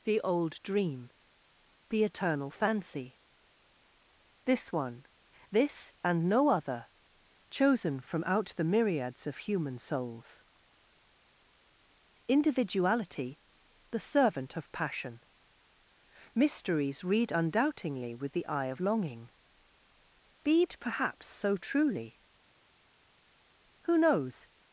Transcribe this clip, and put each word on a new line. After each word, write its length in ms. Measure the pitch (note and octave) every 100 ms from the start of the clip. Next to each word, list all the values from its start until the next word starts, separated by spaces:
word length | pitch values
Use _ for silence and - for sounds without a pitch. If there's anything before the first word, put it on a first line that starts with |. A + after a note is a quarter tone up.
The 160 | - G#3+
old 420 | F#3+ F3 E3 -
dream, 480 | - G3 F#3 C3 B2 _ _ _ _ _ _ _ _
the 140 | A3
eternal 460 | G#3+ - F#3 D3 C#3
fancy. 680 | - G#3+ A3 - D3 B2 _ _ _ _ _ _ _ _ _ _ _ _ _
This 280 | - B3+ -
one, 320 | E3 C3 A#2+ - _ _ - -
this 420 | G#3 D4 - - _
and 240 | F3 E3+ E3+
no 220 | A3 D4
other, 380 | F#3 - A#2+ - _ _ _ _ _ _
chosen 500 | - C#4 C4 E3 C3+
from 220 | - D#3+
out 300 | - G3 - -
the 60 |
myriads 640 | D#3+ G#3 A3 D#3 B2 - D3+
of 180 | -
human 320 | - G3 C#3+ B2
souls. 680 | - C#3 B2 A2+ - - _ _ _ _ _ _ _ _ _ _ _ _ _ _ _ _ _ _ -
Individuality 1080 | C#4 D4+ C4 A3+ G3 F3+ A#3 G3+ - B2+ C#3 _ _ _ _ _
the 80 | A#3
servant 580 | - C#4+ B3 D3 C3 E3+
of 140 | -
passion; 480 | - D#3 - B2+ A#2 _ _ _ _ _ _ _ _ _ - -
mysteries 720 | A3+ D4 - - D#3+ C#3 C#3
read 280 | F3+ G#3+ A#3
undoubtingly 840 | E3+ E3 G#3 C4+ - E3 C3+ A#2+
with 160 | A#2+ C#3
the 140 | F3 -
eye 260 | C#3+ C3
of 80 | C3
longing. 520 | F#3 A3 E3 A#2 A#2 _ _ _ _ _ _ _ _ _ _ _
Bead 320 | D4 E4 F4 -
perhaps 480 | A#3+ - A3 - -
so 300 | - G3+ G3
truly; 640 | - C#4 D4+ E3 A2+ - _ _ _ _ _ _ _ _ _ _ _ _ _ _ _ _
who 120 | - E4+
knows? 520 | D#4+ G3+ B2+ - - _ _